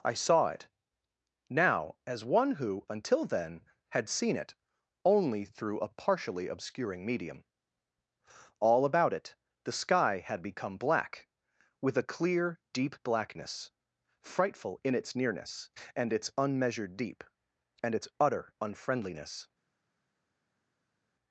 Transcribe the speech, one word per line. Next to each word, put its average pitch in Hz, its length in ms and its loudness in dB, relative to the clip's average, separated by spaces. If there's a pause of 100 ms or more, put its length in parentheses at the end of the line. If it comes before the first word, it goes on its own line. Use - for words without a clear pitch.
I 120 120 2
saw 160 320 4
it, - 200 -6 (800)
now, 127 600 2
as 120 180 -6
one 226 300 4
who, 104 340 -2
until 247 340 0
then, 85 420 -4 (240)
had 120 200 -2
seen 226 260 0
it, - 200 -8 (500)
only 156 400 4
through 107 340 -4
a 101 100 -2
partially 107 580 -2
obscuring 95 580 -6
medium. 90 380 -4 (1160)
All 117 240 6
about 143 300 4
it, - 220 -8 (280)
the - 80 -4
sky 143 460 2
had 92 240 -6
become 101 380 -8
black, - 480 0 (540)
with 135 180 2
a 120 100 -4
clear, 175 480 0 (160)
deep 131 300 -2
blackness, - 680 -4 (500)
frightful - 640 -2
in 135 120 2
its - 200 -4
nearness, - 540 -4 (260)
and 120 160 0
its 110 240 0
unmeasured 123 600 0
deep, 113 260 -6 (600)
and 117 100 0
its 107 140 -2 (120)
utter 131 400 2
unfriendliness. 101 880 -6 (1800)